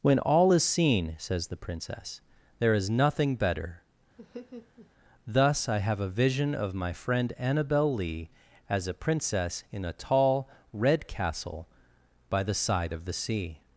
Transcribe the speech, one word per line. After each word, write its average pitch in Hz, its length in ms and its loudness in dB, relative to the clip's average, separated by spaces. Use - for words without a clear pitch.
When 143 160 6
all 175 360 4
is 170 120 6
seen, 98 540 2
says - 300 -4
the - 100 -8
princess, - 640 -10
there 113 160 4
is 98 160 2
nothing 139 460 2
better. 85 460 -2
Thus 135 440 2
I 107 100 0
have 101 220 0
a 98 80 -2
vision 131 460 0
of 98 200 -2
my 87 180 -4
friend 123 460 -2
Annabel 147 560 0
Lee 82 340 -4
as 95 200 -2
a 87 60 -4
princess 104 760 -2
in 98 140 -6
a 85 80 -4
tall, 135 560 2
red 135 340 0
castle 82 640 -6
by 98 140 0
the 95 120 -2
side 85 380 0
of 85 120 -6
the 90 80 -4
sea. 90 500 -4